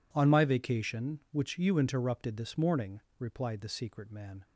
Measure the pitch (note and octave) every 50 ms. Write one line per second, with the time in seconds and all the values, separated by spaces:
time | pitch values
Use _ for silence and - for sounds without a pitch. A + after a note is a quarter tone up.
0 | _ _ _ D3+ C#3+ C#3+ D3+ D3+ D#3 C3+ C3 B2 - - B2 A2+ G#2+ - - A2+
1 | A#2+ C#3+ D#3 C#3+ _ _ - D3 C3+ - - - F3 G3 F#3+ D#3 C3+ B2 C3+ B2+
2 | B2 B2 A#2+ - - A#2+ G#2+ G#2+ A2+ - - - D#3 E3+ E3+ C3+ G#2+ F#2+ G2 G#2+
3 | _ _ _ _ B2+ A2+ _ - B2+ A#2 A2 G#2 A2+ A2 - - B2 A2 _ -
4 | G#2 G#2+ A2 G#2 G#2 G2 F#2+ F#2+ G2 _ _